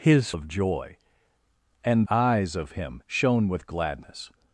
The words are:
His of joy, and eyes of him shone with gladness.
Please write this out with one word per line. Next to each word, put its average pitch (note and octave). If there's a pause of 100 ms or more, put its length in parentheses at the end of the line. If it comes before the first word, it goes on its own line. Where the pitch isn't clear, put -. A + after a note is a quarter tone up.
His D3
of D2+
joy, D#2 (840)
and A2+
eyes A2
of D#2+
him C#2
shone A#2+
with F#2
gladness. - (220)